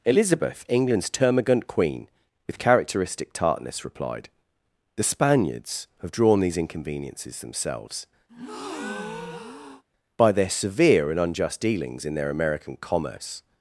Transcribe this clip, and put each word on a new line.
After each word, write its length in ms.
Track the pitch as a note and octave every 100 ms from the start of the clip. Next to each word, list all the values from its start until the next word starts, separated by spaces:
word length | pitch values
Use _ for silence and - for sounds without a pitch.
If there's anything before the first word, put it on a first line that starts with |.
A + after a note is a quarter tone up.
Elizabeth, 600 | A2+ C3+ G#3 E3 B1+ - -
England's 440 | B2 B2+ A2 -
termagant 560 | - B2+ B2+ A#2+ B2 -
queen, 420 | - E2 B1+ - _ _ _ -
with 100 | -
characteristic 760 | A#2+ B2 - G2+ F2+ - -
tartness 500 | - E2+ B1 B1 -
replied: 460 | - - C2 A1+ - _ _ _ _ _ _ -
"The 80 |
Spaniards 840 | G#2+ - C#3+ C#3+ E2 A#1 - - - _
have 100 | F2
drawn 300 | A2+ A2+ G2+
these 160 | F#2 E2+
inconveniences 840 | E2 E2 D2+ D2 C#2 - B1 -
themselves, 640 | A#1 - - A#1+ A1 - - _ _ A#3+ B3+ G#4+ G#4 A#4 B4 B4+ G#4+ A4+ A#4+ A#4 A4+ B4+ - - _ _ _ -
by 160 | A2+
their 180 | G2 F#2+
severe 600 | - G#2 G2+ E3+ G2 D2
and 80 | E2
unjust 400 | F2 E2+ E2 -
dealings 440 | A2 G2+ B1+ B1
in 100 | D2
their 160 | D2 C#2+
American 460 | D2+ D#2+ D2+ - C2
commerce. 680 | - F2 C#2+ - - - _ _